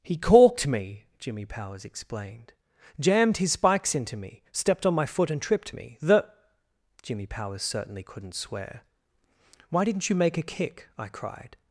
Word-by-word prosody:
"He 175 - -5
corked 240 +9 +8
me!" 105 -5 -5
Jimmy 105 -6 -10
Powers 100 -3 -13
explained. 110 +1 -13 0.5
"Jammed 210 +6 +4
his 185 -2 0
spikes 190 +3 +2
into 120 -7 -5
me! 100 +3 -15
Stepped 195 -1 -1
on 185 - +3
my 155 -2 0
foot 175 +4 -1
and 150 -2 -4
tripped 215 -2 -2
me, 120 - -16
the" 210 +5 +4 0.7
Jimmy 105 -6 -8
Powers 100 -3 -9
certainly 100 -2 -6
couldn't 95 -2 -16
swear. - - -9 0.9
"Why 175 +3 +1
didn't 200 -4 -2
you 205 - +1
make 175 -1 +1
a 165 - -2
kick?" - - -8
I - - -10
cried. - - -13
150 Hz, 165 wpm, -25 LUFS, -, 0.9 s, corked